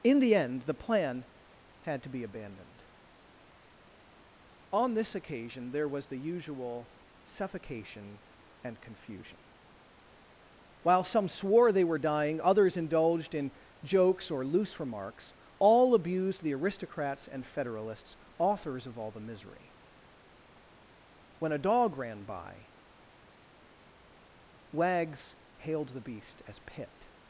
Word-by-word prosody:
In 260 +4 +7
the 250 -5 +7
end 130 -10 +1
the 155 +4 -2
plan 135 - -1 0.6
had 145 -6 -6
to - - -12
be 130 -2 -7
abandoned. 100 -4 -15 1.9
On 235 +5 +2
this 220 -1 -2
occasion 125 -7 -9
there 150 +2 -1
was 140 0 -7
the 135 - -9
usual 135 -7 -8 0.3
suffocation 110 - -11 0.4
and 120 -2 -11
confusion. 115 -4 -17 1.4
While 180 +2 +5
some 190 +2 +1
swore 220 +7 +6
they 195 -2 +4
were 165 -2 +1
dying, 150 +1 0
others 190 +1 +6
indulged 165 -1 +1
in 140 -3 -3 0.3
jokes 185 +3 +3
or 135 -4 -3
loose 180 +10 -1
remarks; 105 -10 -9 0.2
all 235 +5 +8
abused 185 -1 +1
the 150 -4 -2
aristocrats 165 -5 -4
and 130 -2 -10
federalists, 110 -6 -8 0.2
authors 170 -9 -1
of 120 -2 -14
all 110 -1 -8
the 110 - -15
misery. 110 -1 -16 1.6
When 160 -1 -3
a 150 - -1
dog 215 - +3
ran 115 -6 -8
by, - - -13 2.0
wags 165 -3 -1 0.2
hailed 155 -2 -5
the 130 0 -12
beast 110 -3 -14
as - - -16
Pitt. - - -16
155 Hz, 120 wpm, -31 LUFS, 125-185 Hz, 2.0 s, all